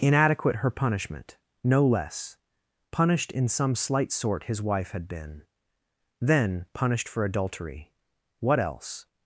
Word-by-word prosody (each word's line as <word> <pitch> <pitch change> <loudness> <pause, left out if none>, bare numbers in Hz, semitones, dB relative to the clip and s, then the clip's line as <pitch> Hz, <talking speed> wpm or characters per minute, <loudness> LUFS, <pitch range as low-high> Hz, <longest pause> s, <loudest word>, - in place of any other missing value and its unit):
Inadequate 145 -1 +5
her 130 +3 0
punishment, 100 - -4 0.3
no 130 +3 +5
less 120 -5 -1 0.5
Punished 165 0 +2
in 130 -1 0
some 130 +2 +1
slight 135 +4 0
sort 105 -5 -1
his 115 -3 -3
wife 100 -3 -2
had 85 -4 -7
been; 75 -3 -12 0.8
Then, 115 - +2
punished 120 -3 0
for 110 - -3
adultery, 90 -6 -5 0.5
what - - +3
else? - - -6
115 Hz, 130 wpm, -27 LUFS, 95-135 Hz, 0.8 s, Inadequate